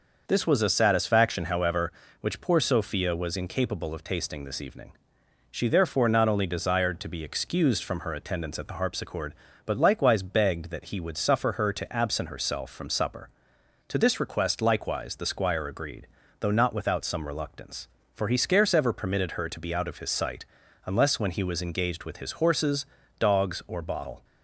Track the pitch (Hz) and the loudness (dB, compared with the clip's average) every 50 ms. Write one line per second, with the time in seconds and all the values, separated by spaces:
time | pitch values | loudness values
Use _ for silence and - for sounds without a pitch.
0 | _ _ _ _ _ - 180 196 - 165 151 107 107 98 - - 113 104 98 90 | _ _ _ _ _ 0 0 2 4 4 4 4 4 2 4 4 6 6 6 4
1 | - - 117 113 113 - - - 82 80 92 90 87 85 82 87 85 82 _ - | 2 4 6 6 6 6 2 -4 -2 -2 0 2 2 2 2 0 -2 -2 _ -12
2 | - - - _ - 107 - - - - 175 160 - - 135 117 104 - - 95 | -20 -20 -20 _ -4 -4 -4 -4 0 2 2 2 4 4 2 2 2 0 -2 0
3 | 90 90 87 85 87 85 85 95 90 87 - 131 127 110 107 80 85 80 80 78 | 0 0 0 0 -2 -2 -2 -4 -4 -4 0 -2 0 0 -2 -4 -4 -6 -6 -6
4 | - - 95 85 - - - 73 71 69 67 - 73 65 - 62 52 - - _ | -4 -4 -4 -4 -2 -4 -8 -8 -8 -8 -8 -8 -10 -10 -10 -14 -16 -18 -20 _
5 | _ _ _ _ _ _ _ _ _ _ - - 127 113 135 180 190 - - 135 | _ _ _ _ _ _ _ _ _ _ -4 -2 0 4 4 4 4 4 2 2
6 | 120 113 110 113 113 110 107 101 98 87 87 85 - 90 90 92 92 90 90 85 | 4 4 6 4 4 4 4 2 0 0 -2 -2 0 2 2 2 2 0 -2 -4
7 | - 85 85 82 78 76 - - - - 170 180 170 139 107 - - - 95 87 | -8 -8 -6 -6 -8 -6 -6 -8 -6 -2 0 2 4 4 2 0 -2 -4 -6 -4
8 | - 85 78 73 - - 95 85 82 76 - - 73 - - 85 92 92 - - | -4 -4 -6 -6 -4 -4 -4 -2 -2 -4 -6 -8 -8 -8 -4 -2 -2 -2 -2 -6
9 | - - - 87 76 76 - - - - - - _ - 107 113 151 185 220 - | -8 -6 -6 -6 -6 -6 -8 -14 -20 -20 -20 -12 _ -4 0 4 4 4 4 4
10 | 143 127 113 98 95 92 - 110 107 98 87 85 80 80 82 76 - - - 95 | 4 4 4 4 0 0 2 4 4 4 2 0 -4 -8 -8 -10 -8 -6 -6 -4
11 | 85 82 76 - - - 139 - - 120 104 - 107 104 98 - 90 - - 120 | -4 -4 -6 -2 2 2 2 2 2 -4 0 0 0 0 0 -4 -6 -4 -2 -2
12 | 120 110 - - 92 78 69 - - - 76 71 65 64 - - 73 71 - - | 0 0 0 -4 -4 -6 -6 -6 -4 -4 -4 -4 -6 -10 -10 -10 -8 -4 -2 -2
13 | 82 69 - 50 - - _ _ _ _ _ _ _ _ _ _ _ _ - 139 | -2 -2 -4 -10 -16 -16 _ _ _ _ _ _ _ _ _ _ _ _ 0 2
14 | 208 247 - - 147 - - 107 95 92 - - 113 113 113 107 - 87 76 65 | 2 2 2 0 -4 -2 0 0 0 0 0 0 2 2 2 2 0 -4 -4 -4
15 | 57 64 - - 87 - - - 98 90 85 80 76 71 78 - 82 73 62 55 | -6 -10 -8 -6 -6 -6 -2 0 0 0 0 0 -2 -6 -6 -8 -10 -10 -10 -12
16 | - _ _ _ _ _ _ _ - 104 104 110 123 - - 107 - 101 92 82 | -16 _ _ _ _ _ _ _ -2 0 2 4 2 2 0 -2 0 0 0 0
17 | - - - 82 76 73 71 76 76 71 _ - - - - - - _ _ _ | -2 -4 -6 -4 -4 -4 -4 -6 -6 -8 _ -16 -16 -14 -14 -16 -16 _ _ _
18 | _ _ _ - 110 101 123 127 - - 185 196 214 202 - 160 131 123 107 - | _ _ _ -4 -2 0 0 0 2 4 4 4 4 6 4 4 4 2 0 0
19 | - 92 98 98 92 87 - - 85 78 - 82 82 85 82 87 90 82 73 - | -2 0 0 0 0 0 -2 -4 -6 -6 -6 -8 -6 -4 -2 -2 -2 -4 -6 -8
20 | - - - - 85 65 65 65 - _ _ _ _ _ _ _ _ - 95 107 | -6 -6 -2 -2 -2 -4 -4 -10 -14 _ _ _ _ _ _ _ _ -2 2 2
21 | 135 143 - - 110 95 87 101 95 90 87 85 90 87 80 92 90 87 85 - | 4 2 2 0 0 0 0 0 -2 -2 -2 -2 -2 -2 -2 0 -2 -2 -2 -4
22 | - 82 76 - - - - - 160 170 160 - 156 143 143 139 - _ _ _ | -8 -10 -8 -8 -10 -10 -2 2 2 2 2 2 0 0 0 -2 -4 _ _ _
23 | _ _ _ _ 113 104 101 95 98 95 87 - - - - 87 82 80 82 73 | _ _ _ _ 2 4 4 4 2 0 -2 -10 -8 -8 -8 -6 -4 -4 -4 -4
24 | 71 67 62 - _ _ _ _ | -4 -8 -10 -12 _ _ _ _